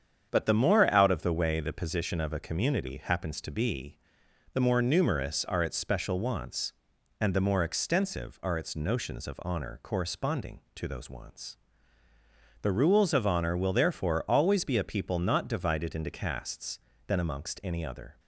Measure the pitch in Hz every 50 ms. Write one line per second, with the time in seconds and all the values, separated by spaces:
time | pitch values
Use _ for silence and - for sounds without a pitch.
0 | _ _ _ _ _ _ - 110 - - 107 107 123 156 202 220 185 - - 101
1 | 98 95 92 80 - 90 82 82 85 80 80 80 78 80 76 - - 78 92 87
2 | 82 - 87 82 80 73 76 73 - - 82 82 107 143 143 101 64 64 67 69
3 | - - 90 85 - 82 73 - - - 73 101 120 117 80 67 65 73 - _
4 | _ _ _ _ _ _ _ _ _ - _ 131 127 123 123 123 120 123 147 180
5 | 175 117 82 69 67 69 - - - - 95 90 85 78 - - - - 104 92
6 | - - 92 92 104 127 117 78 64 65 - - - - _ _ _ _ _ _
7 | _ _ _ _ 107 101 90 95 95 101 98 95 85 - - - - - 165 190
8 | 202 - - 69 58 53 - - - 90 87 80 78 - - 78 76 90 117 123
9 | - - 65 58 - 73 69 - - 90 87 82 67 57 57 - - - 104 95
10 | 90 - - - - 139 160 143 - 60 52 - _ _ _ - - 73 67 64
11 | 64 - 65 58 53 55 _ - - - - _ _ _ _ _ _ _ _ _
12 | _ _ _ _ _ _ _ _ - _ _ - - 107 92 101 139 170 202 214
13 | 208 165 - 131 104 104 90 87 85 85 85 90 92 95 92 117 147 175 147 -
14 | - 87 80 80 - - 117 135 156 190 202 190 - - 131 107 90 - - 101
15 | 92 - 92 87 87 104 131 165 - 123 123 90 87 85 80 78 80 80 - 80
16 | 78 76 - - - 85 69 58 - - - - - - - - _ _ _ _
17 | _ - 101 90 87 82 71 71 - - - - - 95 85 85 80 69 60 62
18 | 57 - - _ _